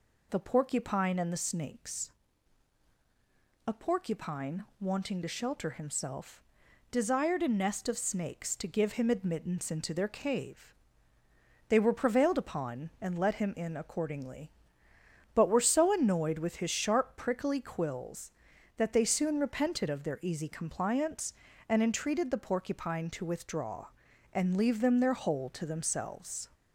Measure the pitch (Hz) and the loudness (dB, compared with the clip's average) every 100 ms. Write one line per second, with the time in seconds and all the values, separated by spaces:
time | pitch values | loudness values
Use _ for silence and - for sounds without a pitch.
0 | _ _ _ 190 - 247 262 240 233 202 | _ _ _ -6 2 2 2 -2 0 0
1 | 185 180 170 175 - 170 151 - - - | 0 0 -2 -2 -4 -4 -6 -10 -12 -10
2 | - _ _ _ _ _ _ _ _ _ | -10 _ _ _ _ _ _ _ _ _
3 | _ _ _ _ _ _ - 214 - 359 | _ _ _ _ _ _ -6 -4 0 0
4 | - 214 - 143 139 180 208 _ 190 190 | 0 -4 -4 -6 -4 -6 -10 _ -2 -2
5 | 190 185 170 - 240 294 160 - 151 - | -2 -4 -4 -4 -4 -2 -6 -6 -6 -6
6 | 147 135 - - _ _ _ _ _ 247 | -6 -8 -12 -20 _ _ _ _ _ -2
7 | 214 262 311 359 330 208 190 - - 226 | 2 2 2 2 2 2 0 0 -4 -2
8 | - 185 165 - - - 185 214 202 - | -2 -2 -6 -6 -8 -6 -2 0 0 2
9 | 233 233 190 165 - 180 - 156 - 160 | 2 2 0 -2 -2 -4 -2 -4 -4 -2
10 | 208 - 285 226 127 - - _ _ _ | -2 -2 -2 -2 -4 -16 -20 _ _ _
11 | _ _ _ _ _ _ _ 220 214 233 | _ _ _ _ _ _ _ 6 6 4
12 | 254 226 302 190 - 156 127 120 160 - | 4 6 4 4 -2 -6 -4 -6 -10 -8
13 | 190 175 196 208 202 - 170 151 160 - | -4 0 0 2 -2 -2 -8 -8 -8 -6
14 | 156 143 131 131 151 _ _ _ _ - | -4 -6 -8 -12 -16 _ _ _ _ -20
15 | - - _ - 180 233 - 311 349 403 | -20 -20 _ 4 6 6 6 6 6 6
16 | 233 175 156 156 165 - 170 - - 226 | 4 4 0 0 -2 -2 -4 -2 2 2
17 | 262 - - 247 285 277 - - 160 127 | 2 -4 -4 -2 -2 -2 -4 -4 -2 -2
18 | - - - _ - - _ - 220 233 | -10 -14 -16 _ -20 -20 _ -2 4 4
19 | 220 - 302 294 285 - 302 339 151 143 | 4 2 2 2 0 0 0 0 -2 -2
20 | 151 135 180 156 156 - 165 - 185 254 | -4 -4 -2 -2 -6 -6 -10 -2 0 2
21 | 311 - - - - - - 220 226 220 | 0 -4 -10 -10 -20 -20 0 2 2 0
22 | 285 302 262 247 - 185 - 180 175 165 | -2 -2 0 -2 0 -2 -2 -6 -4 -4
23 | 165 - 170 170 - 165 113 95 - _ | -6 -6 -4 -4 -4 -6 -4 -8 -12 _
24 | _ _ _ 190 185 185 233 214 247 247 | _ _ _ 0 2 4 2 4 4 4
25 | 254 262 - 143 131 - 156 160 - 147 | 4 2 0 -2 -4 -8 -6 -4 -2 -2
26 | 113 - - - - _ _ | -4 -10 -10 -10 -12 _ _